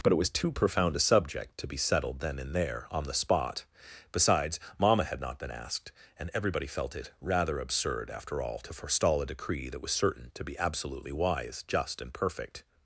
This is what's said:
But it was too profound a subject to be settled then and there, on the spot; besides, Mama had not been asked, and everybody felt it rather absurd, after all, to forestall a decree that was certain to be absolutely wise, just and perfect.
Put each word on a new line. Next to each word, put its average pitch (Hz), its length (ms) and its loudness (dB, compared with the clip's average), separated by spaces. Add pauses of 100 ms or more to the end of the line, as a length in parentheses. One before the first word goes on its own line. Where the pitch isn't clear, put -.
But 98 100 8
it 85 40 6
was 82 120 4
too - 220 0
profound 92 440 2
a 73 40 0
subject - 600 4
to - 80 -6
be - 100 -6
settled 67 420 0
then 69 200 -2
and 67 160 -6
there, 64 340 -2
on 76 140 -2
the 71 100 -6
spot; - 520 2 (460)
besides, 85 480 4 (200)
Mama 104 240 6
had 67 180 -4
not 65 160 -6
been 65 140 -8
asked, - 400 -8 (260)
and 80 160 -10
everybody 87 320 0
felt - 300 -4
it - 160 -10 (100)
rather 85 380 2
absurd, 62 500 -2
after - 320 -6
all, 58 200 -4
to - 120 -12
forestall 76 480 2
a 67 60 -2
decree 67 420 -4
that 64 140 -8
was - 80 -6
certain 60 420 0
to - 100 -10
be - 140 -6
absolutely 73 540 -4
wise, 73 560 0
just - 340 -2
and 62 140 -10
perfect. - 480 -4 (220)